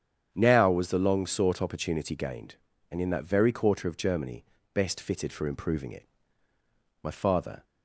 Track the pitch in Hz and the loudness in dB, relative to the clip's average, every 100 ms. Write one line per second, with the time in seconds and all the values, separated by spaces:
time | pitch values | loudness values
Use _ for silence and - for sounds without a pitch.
0 | _ _ _ - 117 123 98 90 90 92 | _ _ _ 2 6 8 6 4 0 0
1 | 98 95 92 - 92 90 90 85 - 80 | 2 0 -2 0 0 0 -4 -4 -2 -2
2 | - 73 69 60 55 - _ _ _ 85 | -4 -6 -6 -6 -14 -20 _ _ _ -4
3 | 92 85 80 101 117 113 107 98 90 80 | -2 -2 0 4 4 4 0 0 -4 -2
4 | 98 87 65 58 _ _ _ - 92 - | -2 -2 -4 -10 _ _ _ -2 -2 -4
5 | - 90 71 - 76 69 - 80 64 50 | -6 -6 -6 -4 -6 -4 -4 -4 -6 -14
6 | _ _ _ _ _ _ _ _ _ _ | _ _ _ _ _ _ _ _ _ _
7 | 78 - 101 90 - 104 _ _ | -8 -2 0 0 -2 -14 _ _